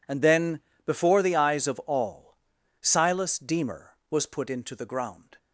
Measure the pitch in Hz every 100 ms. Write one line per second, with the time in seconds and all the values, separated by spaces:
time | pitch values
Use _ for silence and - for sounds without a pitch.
0 | - 139 151 165 170 156 _ _ - 143
1 | 170 202 185 165 147 147 135 120 - 139
2 | 107 80 - _ _ _ _ _ - 165
3 | 170 180 185 - 127 165 135 78 - _
4 | _ 151 - - 131 127 117 123 113 127
5 | 120 87 80 - _